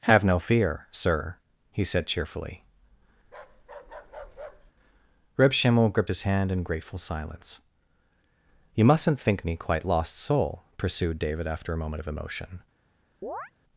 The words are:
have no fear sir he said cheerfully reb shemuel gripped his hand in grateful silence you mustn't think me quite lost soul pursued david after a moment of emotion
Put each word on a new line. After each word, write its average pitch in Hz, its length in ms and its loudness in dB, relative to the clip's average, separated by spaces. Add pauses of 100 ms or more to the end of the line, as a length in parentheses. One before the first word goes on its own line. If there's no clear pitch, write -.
have 110 220 6
no 92 160 4
fear 95 520 0
sir 80 460 -2 (340)
he 104 120 -2
said 87 240 2
cheerfully - 560 -8 (2750)
reb 131 160 6
shemuel 117 360 4
gripped 101 220 0
his 92 140 0
hand 98 320 0
in 90 120 0
grateful 85 340 -6
silence 80 640 -8 (1120)
you 110 120 4
mustn't 151 340 4
think 101 240 0
me 82 120 -2
quite 82 300 -2
lost 85 320 0
soul - 460 -2 (140)
pursued 85 420 -2
david 80 280 -4
after 80 260 -6
a 80 40 -2
moment 78 220 -6
of 78 80 -8
emotion 78 540 -10 (1160)